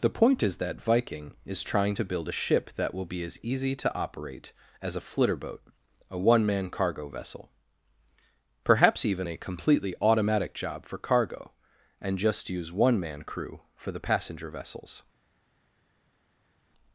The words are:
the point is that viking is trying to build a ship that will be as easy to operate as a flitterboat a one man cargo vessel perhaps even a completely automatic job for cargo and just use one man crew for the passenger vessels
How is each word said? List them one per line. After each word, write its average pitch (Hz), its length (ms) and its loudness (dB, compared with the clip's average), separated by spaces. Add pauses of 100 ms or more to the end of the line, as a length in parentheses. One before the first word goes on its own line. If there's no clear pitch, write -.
the 117 80 4
point 247 320 4
is 98 160 2
that 87 240 -4
viking 113 540 0 (100)
is 95 160 0
trying 101 340 2
to 107 100 0
build 87 240 -2
a 87 40 -6
ship - 440 0
that 90 180 -2
will 92 100 -4
be 87 200 -4
as 85 180 -4
easy 135 320 -2
to - 200 -2
operate 76 580 -6 (280)
as 92 140 -4
a 90 60 -2
flitterboat 85 580 0 (520)
a 95 60 -6
one 110 300 6
man 98 240 0
cargo 82 380 -2
vessel - 420 -8 (1120)
perhaps 120 400 6
even 90 240 0
a 82 100 -6
completely 98 640 0
automatic 107 540 2
job 80 300 -6
for - 140 -10
cargo - 540 -2 (480)
and 95 180 -2
just 107 300 0
use 87 220 -4
one 110 300 4
man 76 220 -6
crew 78 380 -8 (140)
for - 160 -8
the 85 100 -8
passenger 82 500 -2
vessels - 520 -8 (1900)